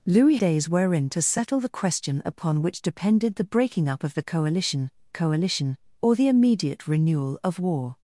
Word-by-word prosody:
Louis 260 +11 +6
days 160 -6 +1
wherein 175 -6 +1
to 165 +4 -3
settle 235 - +1
the 255 - -3
question 155 - -2
upon 155 -2 -2
which 175 +1 -3
depended 205 +5 +1
the 215 - -2
breaking 210 - 0
up 135 +1 -5
of 150 -2 -5
the 155 - -4
coalition 155 -4 -1 0.2
coalition 155 -4 -1 0.2
or 235 0 +5
the 265 +3 +3
immediate 235 - +2
renewal 155 -3 0
of 185 -1 -3
war. 140 -9 -3
170 Hz, 170 wpm, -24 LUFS, 150-215 Hz, 0.2 s, Louis